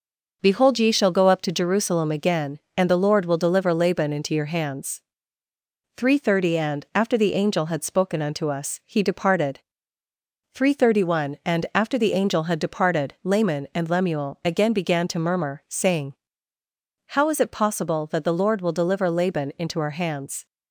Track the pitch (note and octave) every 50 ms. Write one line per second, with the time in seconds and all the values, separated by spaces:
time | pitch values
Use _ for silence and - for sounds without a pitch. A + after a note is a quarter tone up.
0 | _ _ _ _ _ _ _ _ - G3 F#3+ F#3+ C4 C4+ B3 A3+ A3+ A3 A3 -
1 | G#3+ F#3+ E3+ G3 F#3 F#3+ F#3 F#3 - G3 E3 - F3+ F3 F#3 G#3 - - F3+ E3
2 | D#3+ D3+ D#3 D3 - F3+ F3 D#3+ D3 C#3 C#3+ - _ _ _ - F#3 F3 F3+ F3+
3 | F#3+ G3+ G#3+ G#3 F3 E3+ E3+ E3 F3 E3+ F3+ F#3+ F#3 F3+ E3 E3 E3+ F3+ F3+ F3
4 | D#3 D3 D3 D3 D3+ - D#3 D3+ D3 D3 E3+ E3+ D#3 C#3+ C3+ C#3 - - - -
5 | _ _ _ _ _ _ _ _ _ _ _ _ _ _ _ _ _ _ _ -
6 | A#3 B3+ C#4 C#4+ _ A3+ G3 F#3+ F3+ E3+ E3 D#3+ D#3 D3+ C#3+ C#3+ - _ _ G3
7 | A3+ - C4 A3 G#3+ F#3+ - F#3 G3+ G#3 G3 F3 D#3 D#3+ E3+ D3+ - - _ F#3+
8 | F#3+ - - D#3+ D3+ D3 D3+ - E3+ D3 C#3 C#3 C#3+ - - - _ _ - A3
9 | F#3 G3 F#3 - - G3 F#3+ F3 D3+ C#3 C3+ - _ _ _ _ _ _ _ _
10 | _ _ _ _ _ _ _ _ _ _ _ - C4 C#4 C#4+ - B3+ A#3 G#3+ G#3
11 | F#3 E3 E3+ D#3+ D3 C#3 D3 - _ F3 E3+ E3+ E3 - - F#3+ A3 - - B3
12 | A#3 F#3+ - F#3 G3 G3+ - E3 D#3+ E3+ F3 D#3 F3 - - - G3 F3+ F3 D#3
13 | C#3 C3+ - _ _ F3+ G3 G#3+ A3+ F#3 D3+ C#3+ C#3 - _ F3 E3+ D#3+ F3 F3+
14 | F#3+ F3+ D#3+ D3 C#3+ C#3 - _ - F3 E3+ - G3+ A3+ A3 G3+ E3 - E3+ E3+
15 | E3+ F3+ - F3 D#3+ E3+ F3+ F#3 D#3+ C#3+ C#3 D3 _ _ - - - F#3+ F3+ D#3
16 | C#3 C3+ - _ _ _ _ _ _ _ _ _ _ _ _ _ _ _ _ _
17 | _ _ - C#4 D4 D#4+ D4+ - - - - - A3 G#3+ G#3+ - F3 D#3+ E3 D#3
18 | D3+ D#3 - E3 D3+ E3+ E3+ E3+ G3 G#3+ A3 G3 F3+ E3+ D#3+ F3 E3+ F3 G3 F#3+
19 | G3 F3 E3+ E3+ F3+ F#3 F3 D#3 C#3 C#3 - - E3+ D#3+ - E3 D3+ D3 C#3+ E3
20 | F3+ E3 D3+ C#3+ C#3 C#3 - - - _ _ _ _ _